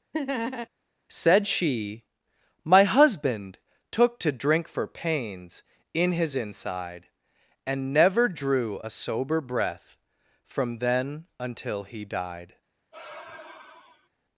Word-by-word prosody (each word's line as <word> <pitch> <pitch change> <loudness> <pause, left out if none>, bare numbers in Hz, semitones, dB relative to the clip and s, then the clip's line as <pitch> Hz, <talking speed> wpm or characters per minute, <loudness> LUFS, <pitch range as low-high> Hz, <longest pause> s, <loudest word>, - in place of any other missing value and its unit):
Said 195 +5 +5
she, 115 - 0 0.6
'My 190 +4 +8
husband 150 - +3 0.3
took 240 +1 +2
to 150 - +1
drink 155 +6 0
for - - -4
pains 110 - -6 0.3
in 175 +2 +2
his 165 -5 0
inside, 90 -6 -4 0.6
And 135 0 -3
never 190 +11 +5
drew 135 - -2
a 110 - -9
sober 140 +8 +2
breath 125 -2 -5 0.5
from 120 -4 -4
then 130 +6 -2
until 120 -4 -6
he 105 +1 -12
died. 90 -3 -8
135 Hz, 95 wpm, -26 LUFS, 105-165 Hz, 0.6 s, My